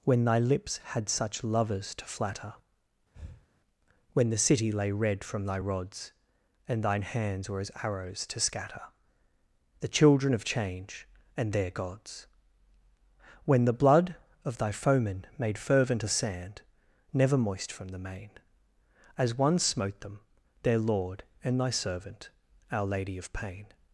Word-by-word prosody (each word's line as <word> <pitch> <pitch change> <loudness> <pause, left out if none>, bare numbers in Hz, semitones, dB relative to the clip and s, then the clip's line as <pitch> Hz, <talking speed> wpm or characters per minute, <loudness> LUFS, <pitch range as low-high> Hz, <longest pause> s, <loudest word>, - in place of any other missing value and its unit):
When 125 -3 +4
thy 115 -1 +4
lips 125 +5 +1
had 110 -4 -6
such 110 -1 -1
lovers 110 -3 -1
to - - -12
flatter; - - -6 1.6
When 115 -2 +4
the 115 - -1
city 110 -1 +5
lay 100 -1 -1
red 100 -1 -1
from 100 -1 -6
thy 95 -1 -3
rods, 95 0 -6 0.6
And 115 -3 -1
thine 100 -1 +1
hands 100 0 -4
were 100 -1 -4
as 100 +1 -7
arrows 95 -3 -5
to - - -7
scatter - - -1 1.0
The - - -4
children 140 -3 +7
of 110 -2 -1
change 95 -4 -5 0.3
and 110 -4 -2
their 100 -3 -1
gods; 95 +3 -9 1.2
When 125 -4 +5
the 120 - +4
blood 150 +8 +6 0.3
of 135 -5 -5
thy 110 -2 -1
foemen 105 -5 +1
made 110 -4 -2
fervent 125 -3 +3
A - - -3
sand 100 -2 -2 0.5
never 135 +1 +4
moist 100 -6 -2
from 95 -2 -12
the 95 0 -11
main, 95 +3 -12 0.9
As 120 -2 0
one 145 +6 +4
smote 100 - +1
them, 100 0 -14 0.4
their 115 -2 +3
lord 100 -4 -2 0.2
and 125 0 0
thy 130 0 +1
servant, 90 -5 -4 0.4
Our 100 -1 -1
Lady 95 -1 -4
of 90 - -11
Pain. 105 0 -10
105 Hz, 150 wpm, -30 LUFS, 95-120 Hz, 1.6 s, children